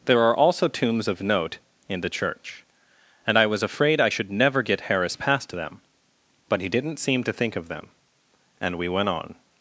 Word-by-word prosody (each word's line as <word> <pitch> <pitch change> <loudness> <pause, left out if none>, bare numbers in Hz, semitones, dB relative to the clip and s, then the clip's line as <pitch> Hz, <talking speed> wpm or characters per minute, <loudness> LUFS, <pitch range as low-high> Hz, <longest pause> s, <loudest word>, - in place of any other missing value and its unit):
There 125 -2 +6
are 115 +1 +5
also 175 +5 +4
tombs 115 -7 -1
of 95 - -2
note 105 +2 -1 0.3
in - - -5
the - - -3
church, - - -6 0.6
and 110 0 +5
I 110 - +8
was 105 0 -1
afraid 150 +1 +2
I - - +5
should 100 -4 -3
never 135 +6 +3
get 105 -4 -1
Harris 90 -2 0
past 140 -1 0
them; 80 -4 -9 0.7
but - - +1
he 95 - -4
didn't 140 - -2
seem 130 -3 +1
to - - -1
think 115 -3 -3
of 85 - -7
them, - - -10 0.7
and 90 -2 -3
we 85 +1 -3
went 95 +3 0
on. - - -5
115 Hz, 200 wpm, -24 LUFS, 95-135 Hz, 0.7 s, I